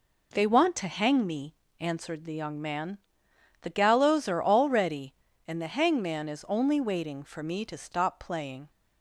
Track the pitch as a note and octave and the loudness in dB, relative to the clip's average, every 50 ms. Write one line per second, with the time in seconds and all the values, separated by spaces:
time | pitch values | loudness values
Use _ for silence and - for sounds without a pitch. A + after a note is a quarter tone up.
0 | _ _ _ _ _ _ - G#3 G#3 G#3+ A3 B3+ D#4+ F#4 F4 - G3 E3+ - E3+ | _ _ _ _ _ _ 0 0 2 6 6 6 6 4 2 -4 -8 -8 -4 0
1 | G#3 B3 C#4+ C4 A3 F3 D#3+ D3 C3+ D#3 _ _ _ _ _ _ E3 E3+ E3 E3 | 2 2 4 2 2 0 -4 -6 -8 -12 _ _ _ _ _ _ -4 -4 -4 -4
2 | - - E3 D#3 D#3+ E3 D#3 D#3 D#3 D3+ D3 D3 D3+ D3+ D3 D3 D#3 F3 G3+ G3 | -6 -10 -10 -10 -8 -8 -8 -6 -6 -6 -6 -6 -6 -6 -6 -6 -6 -8 -10 -12
3 | _ _ _ _ _ _ _ _ _ _ _ _ - F3 - - G3+ G#3+ A3+ B3+ | _ _ _ _ _ _ _ _ _ _ _ _ -12 -6 0 2 4 6 6 6
4 | C#4 D4 D#4 D#4 - - F3 E3+ - F#3 G3+ A#3 C#4 D4 B3+ A3 F#3+ E3 D3+ C#3+ | 6 4 4 2 0 -2 -2 0 4 4 6 6 4 4 4 2 2 2 -2 -6
5 | C3+ C3+ _ _ _ _ _ _ _ - E3 E3 E3 D#3+ - B3 D#4+ F4 D#4+ B3+ | -10 -12 _ _ _ _ _ _ _ -8 -6 -6 -6 -6 -2 0 2 2 2 2
6 | F#3+ E3+ D#3+ D3+ D3+ D#3 D3+ D3+ - - G3+ A3 B3+ C#4 D4 D4 C4 G#3+ F#3+ F3 | 0 -2 -4 -4 -6 -6 -8 -10 -4 -2 0 2 2 2 2 2 0 0 -2 -2
7 | D#3+ D#3 C#3+ C#3 C#3 - - D#3+ D3+ D#3 F3 G3 A3 - - - - - - F3+ | -2 -6 -8 -10 -12 -12 -10 -8 -6 -4 -4 -4 -6 -8 -10 -14 -14 -8 -2 -2
8 | F3+ F#3 - _ - - F3+ E3 D3 C3+ C3 C3 D3 D3 _ _ _ _ _ _ | -2 -2 -2 _ -10 -6 -6 -6 -6 -8 -10 -14 -16 -20 _ _ _ _ _ _